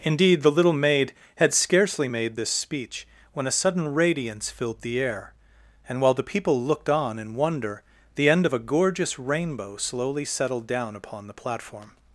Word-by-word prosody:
Indeed, 170 +2 +5
the 150 0 +6
little 175 +2 +5
maid 145 -2 +2 0.2
had - - +4
scarcely 185 -6 +4
made 115 -2 -4
this 110 -1 -3
speech 135 -8 -4 0.3
when 140 -2 -4
a - - -3
sudden 175 -5 +1
radiance 135 -11 0
filled 115 -2 -7
the 120 +2 -3
air, 115 -7 -5 0.6
and 130 +1 -5
while 130 -1 +6
the - - -3
people 200 -11 0
looked 150 +3 -2
on 145 -7 0
in 110 0 -11
wonder 130 -7 -3 0.3
the 145 +1 +4
end 170 +3 +5
of 165 - +1
a 125 - -1
gorgeous 175 +9 0
rainbow 140 -7 -5
slowly 135 +6 -3
settled 130 -4 -3
down 120 -3 -4
upon 105 0 -14
the 105 - -16
platform. 105 -4 -10
135 Hz, 180 wpm, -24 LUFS, 115-155 Hz, 0.6 s, the